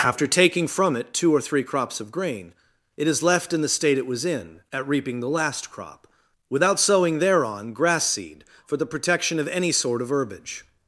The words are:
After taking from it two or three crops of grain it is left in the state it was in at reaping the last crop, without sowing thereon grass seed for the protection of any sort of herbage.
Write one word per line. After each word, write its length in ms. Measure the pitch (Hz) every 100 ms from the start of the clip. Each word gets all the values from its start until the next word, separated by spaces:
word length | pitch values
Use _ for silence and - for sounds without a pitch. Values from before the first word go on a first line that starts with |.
After 220 | 127 120
taking 420 | 143 - 180 175 160
from 280 | - 190
it 180 | 120 -
two 180 | - 170
or 100 | 147
three 200 | - 143
crops 380 | 123 139 120 -
of 120 | 107
grain 440 | 143 185 110 87 _ _ _ _ -
it 120 | 151
is 120 | 147
left 320 | 170 175 -
in 100 | 165
the 60 | 147
state 300 | - 151 131
it 80 | 127
was 180 | 120
in 360 | 160 143 85 80 _
at 140 | 135 139
reaping 320 | 143 131 123
the 100 | 123
last 420 | 160 151 131 -
crop, 360 | - 85 76 _ _ _ _ _
without 300 | 135 180 202
sowing 400 | - 196 175 156
thereon 540 | 185 180 120 104 110
grass 320 | 110 165 165
seed 400 | - - 85 76 - -
for 120 | - 143
the 100 | 156
protection 540 | 151 170 175 - 165
of 80 | 147
any 240 | 180 175
sort 280 | 143 131 120
of 80 | 123
herbage. 560 | 139 120 92 - - - _